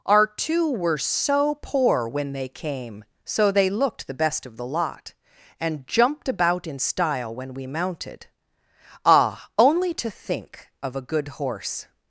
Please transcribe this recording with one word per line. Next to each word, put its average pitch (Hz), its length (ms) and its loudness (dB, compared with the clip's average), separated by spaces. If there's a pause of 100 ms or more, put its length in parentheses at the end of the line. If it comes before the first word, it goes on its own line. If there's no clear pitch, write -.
Our 208 220 6
two 320 440 -2
were 170 260 0
so 285 640 0
poor 185 460 2
when 139 260 -4
they 135 140 -4
came, 123 580 -8 (180)
so 208 280 0
they 190 180 -2
looked 113 380 -4
the 135 60 -8
best 147 320 -2
of 113 120 -14
the 123 80 -6
lot, 151 480 -6 (460)
and 156 280 -4
jumped 262 400 2
about 175 380 0
in 139 140 -8
style 135 540 -2
when 131 200 -8
we 131 140 -8
mounted. 165 600 -6 (800)
Ah! 135 520 6
only 330 380 6
to - 140 -6
think - 600 -8 (120)
of 131 140 -6
a 135 60 -2
good 143 260 -2 (120)
horse. - 480 -6 (240)